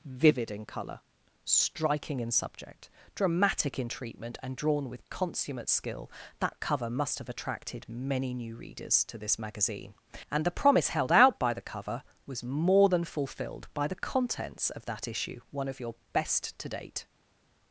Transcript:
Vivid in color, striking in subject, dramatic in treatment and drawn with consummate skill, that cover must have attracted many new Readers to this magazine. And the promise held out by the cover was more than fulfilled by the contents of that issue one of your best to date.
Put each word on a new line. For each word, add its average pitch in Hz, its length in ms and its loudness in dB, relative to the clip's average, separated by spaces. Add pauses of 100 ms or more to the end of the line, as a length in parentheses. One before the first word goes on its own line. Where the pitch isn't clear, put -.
Vivid 127 440 4
in 104 160 -6
color, - 340 -8 (460)
striking - 720 2
in 117 120 -2
subject, - 580 -6 (240)
dramatic 185 640 2
in 123 100 -2
treatment 117 540 -8
and 127 140 -6
drawn 147 340 0
with 120 220 -10
consummate - 580 -4
skill, 113 400 -4 (300)
that - 200 -2
cover 123 300 0
must 135 300 -2
have 123 100 -8
attracted - 580 -6
many 127 460 -2
new 117 220 -4
Readers 107 500 -2
to - 120 -12
this 104 200 -2
magazine. 107 560 -4 (380)
And 151 140 0
the 175 60 4
promise - 380 6
held 143 220 2
out 226 280 8
by 120 140 2
the 113 80 -4
cover 107 420 -4 (220)
was 131 180 -6
more 175 460 6
than 175 140 4
fulfilled 117 720 -4
by 147 140 0
the 151 80 -2
contents - 760 -2
of - 140 -10
that 110 220 -6
issue 107 320 -6 (120)
one 139 160 -2
of 135 120 -6
your 117 160 -6 (180)
best - 460 -2
to - 100 -8
date. - 360 -8 (640)